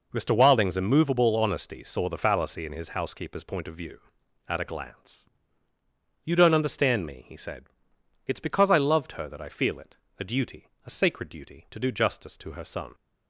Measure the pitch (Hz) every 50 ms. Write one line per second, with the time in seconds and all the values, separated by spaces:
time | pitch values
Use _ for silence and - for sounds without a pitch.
0 | _ _ - 113 - - 117 107 127 143 135 110 104 92 85 92 92 101 131 151
1 | 160 139 135 120 123 117 107 110 110 104 90 76 - - - 64 - - - -
2 | 90 90 82 - - 110 104 90 80 78 - - 80 76 73 80 82 - - 92
3 | 85 82 - - 90 80 - 82 - - 104 90 82 - 82 82 85 73 58 -
4 | _ _ _ _ _ _ _ _ _ - 85 82 87 - 87 73 67 60 - _
5 | _ - - - _ _ _ _ _ _ _ _ _ _ _ _ _ _ _ _
6 | _ _ _ _ _ 156 170 170 175 165 160 156 151 143 - - 143 131 123 110
7 | 85 73 67 64 - - - - - - 73 65 69 _ _ _ _ _ _ _
8 | _ _ _ _ _ - 123 - - 156 - - 196 185 190 151 139 143 156 160
9 | 139 - - - 78 73 73 73 76 71 - - 139 110 78 67 - _ - _
10 | _ _ _ _ 101 92 113 135 127 - - - _ _ _ _ _ - - -
11 | 151 135 - - - 76 - 78 69 - - - _ _ - 110 120 131 113 -
12 | 113 101 - - - - - - - 85 71 78 82 - - 95 78 60 58 _
13 | _ _ _ _ _